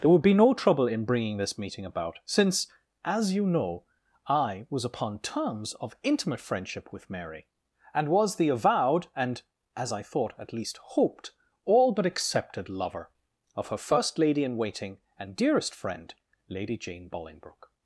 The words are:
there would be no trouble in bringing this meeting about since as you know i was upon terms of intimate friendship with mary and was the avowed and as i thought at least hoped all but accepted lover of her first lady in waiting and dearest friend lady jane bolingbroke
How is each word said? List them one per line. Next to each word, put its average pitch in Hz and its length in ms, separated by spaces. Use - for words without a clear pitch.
there 147 80
would 170 140
be 196 100
no 220 200
trouble - 340
in 113 180
bringing 113 320
this 101 200
meeting 98 280
about 85 400
since 196 420
as 196 280
you 202 120
know 113 380
i 113 420
was 135 140
upon 113 360
terms 117 560
of - 280
intimate 247 360
friendship - 520
with - 180
mary 82 380
and 147 160
was 196 260
the 160 140
avowed 151 680
and 123 280
as 120 160
i 104 100
thought - 360
at - 160
least 113 240
hoped - 540
all 247 260
but 190 160
accepted - 600
lover 90 440
of 104 120
her 107 100
first - 400
lady 147 260
in 127 140
waiting 101 400
and 98 160
dearest 269 400
friend 85 380
lady 104 280
jane 90 300
bolingbroke 82 640